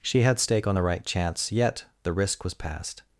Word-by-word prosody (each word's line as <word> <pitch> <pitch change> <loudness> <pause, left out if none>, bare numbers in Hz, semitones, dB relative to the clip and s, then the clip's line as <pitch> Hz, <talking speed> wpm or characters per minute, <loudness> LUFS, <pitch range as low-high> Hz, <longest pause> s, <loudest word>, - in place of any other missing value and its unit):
She 130 - +3
had 125 0 +5
stake 110 -4 +3
on 100 - +2
the 95 - +2
right 90 0 -1
chance, 85 -3 -1
yet 115 +2 +1 0.2
the 85 - -1
risk 100 -1 0
was 90 - -4
past. - - -9
100 Hz, 225 wpm, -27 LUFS, 90-115 Hz, 0.2 s, had